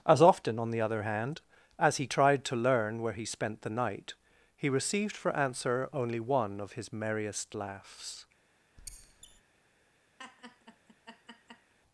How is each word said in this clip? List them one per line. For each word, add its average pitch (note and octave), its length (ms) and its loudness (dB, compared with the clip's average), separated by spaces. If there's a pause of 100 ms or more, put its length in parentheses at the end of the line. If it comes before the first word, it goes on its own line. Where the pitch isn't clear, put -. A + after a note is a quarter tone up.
As D3+ 160 8
often, D#3+ 360 6
on A#2 140 -2
the A2+ 100 0
other A2 220 0
hand, A2+ 380 -2 (360)
as D#3 200 4
he C3+ 100 -4
tried C#3 380 4
to - 100 -2
learn A#2 460 2
where A2+ 120 -2
he G#2+ 120 -8
spent A2 360 -6
the A2+ 80 -8
night, G#2+ 460 -4 (420)
he D3 120 -2
received G3+ 460 0
for - 200 -2
answer C3 580 -2
only A#2+ 260 -2
one A2+ 400 -2
of G2+ 140 -10
his A2 180 -10
merriest G#2+ 640 -4
laughs. - 720 -12 (3750)